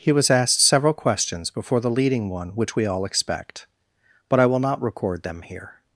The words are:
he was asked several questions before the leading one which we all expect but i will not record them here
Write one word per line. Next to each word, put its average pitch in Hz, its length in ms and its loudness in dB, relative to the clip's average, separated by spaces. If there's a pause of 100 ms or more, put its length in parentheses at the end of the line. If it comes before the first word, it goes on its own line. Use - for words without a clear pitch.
he 156 80 4
was 143 200 4
asked 127 320 4
several 151 320 4
questions 92 560 -2
before 120 280 -2
the 120 120 -2
leading 127 360 0
one 90 280 -8
which 110 200 -2
we 110 120 0
all 95 180 -2
expect - 640 -6 (640)
but 127 100 4
i 123 80 6
will 127 100 2
not 135 240 -2
record 101 400 -4
them 85 220 -10
here - 400 -16 (120)